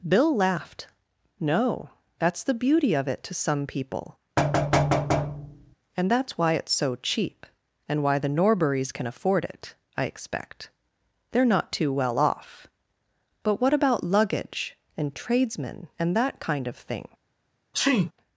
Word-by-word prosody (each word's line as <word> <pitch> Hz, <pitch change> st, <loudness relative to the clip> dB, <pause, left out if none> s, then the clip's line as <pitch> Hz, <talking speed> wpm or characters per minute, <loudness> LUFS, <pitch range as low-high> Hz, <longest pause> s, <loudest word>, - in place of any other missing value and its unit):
Bill 265 Hz, -, +5 dB
laughed. 185 Hz, -, -1 dB, 0.5 s
"No; -, -, 0 dB, 0.3 s
that's 170 Hz, +1 st, 0 dB
the 270 Hz, -, +1 dB
beauty 275 Hz, -, +3 dB
of 135 Hz, 0 st, 0 dB
it 130 Hz, -, -3 dB
to 180 Hz, -, -9 dB
some 145 Hz, -4 st, 0 dB
people. 135 Hz, 0 st, -7 dB, 1.8 s
And 180 Hz, +1 st, +1 dB
that's 255 Hz, -2 st, +1 dB
why 165 Hz, -1 st, +3 dB
it's 160 Hz, -, -1 dB
so 135 Hz, -4 st, +2 dB
cheap, 125 Hz, -, -2 dB, 0.4 s
and 150 Hz, 0 st, 0 dB
why 140 Hz, 0 st, +3 dB
the 140 Hz, 0 st, -1 dB
Norburys 150 Hz, -, +2 dB
can 120 Hz, -, -4 dB
afford 190 Hz, +10 st, 0 dB
it, -, -, -11 dB, 0.2 s
I -, -, +2 dB
expect. -, -, -8 dB, 0.6 s
They're 255 Hz, +2 st, +4 dB
not 200 Hz, -6 st, +2 dB
too 150 Hz, -4 st, 0 dB
well 130 Hz, -2 st, 0 dB
off." 475 Hz, -, -1 dB, 0.7 s
"But 210 Hz, -2 st, +1 dB
what 265 Hz, +3 st, +4 dB
about 275 Hz, -5 st, +3 dB
luggage 200 Hz, +4 st, 0 dB, 0.2 s
and 145 Hz, -2 st, -3 dB
tradesmen 235 Hz, -, -2 dB
and 170 Hz, +3 st, 0 dB
that 255 Hz, +4 st, +1 dB
kind 140 Hz, -5 st, -3 dB
of 125 Hz, -, -7 dB
thing?" -, -, -8 dB
175 Hz, 135 wpm, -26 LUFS, 140-230 Hz, 1.8 s, Bill